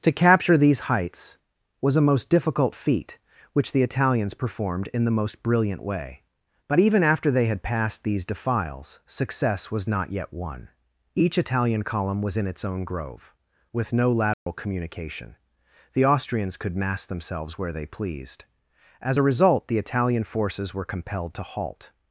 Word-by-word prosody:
To 165 - +6
capture 175 +2 +7
these 145 -2 +5
heights 100 -9 -1 0.4
was 140 +1 +2
a 155 - +6
most 145 0 +3
difficult 170 -3 +3
feat, - - -2 0.3
which 145 -3 +2
the 135 -2 +3
Italians 125 -6 +1
performed 100 -5 -4
in 120 -1 +2
the 115 -1 +2
most 105 0 -4
brilliant 115 -5 0
way; 90 -10 -7 0.4
but 145 - +3
even 210 0 +6
after 155 0 +4
they 130 -3 +3
had 110 -5 -2
passed 110 +2 -2
these 100 -4 -2
defiles 95 - -4
success - - 0
was 110 -3 -3
not 95 -4 -2
yet 100 -1 -6
won. 80 -8 -10 0.4
Each 175 +1 +2
Italian 120 -9 +1
column 100 -1 -2
was 105 -1 -2
in 110 -3 -1
its 95 - -3
own 95 -1 -4
grove, 85 -7 -9 0.4
with 115 -3 -3
no 120 +1 +3
lateral 105 -6 -1
communication. 85 -5 -8 0.6
The 130 0 +3
Austrians 125 -9 +2
could 95 -3 -6
mass 95 0 -1
themselves 80 -2 -6
where 90 -3 -4
they 80 -1 -7
pleased. 75 -9 -8 0.6
As 130 +2 +1
a 140 - +5
result 140 +7 +5
the 115 -2 0
Italian 120 +1 +1
forces 100 -3 -3
were 95 -1 -5
compelled 90 -1 -7
to - - -7
halt. - - -9
105 Hz, 165 wpm, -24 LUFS, 95-130 Hz, 0.6 s, capture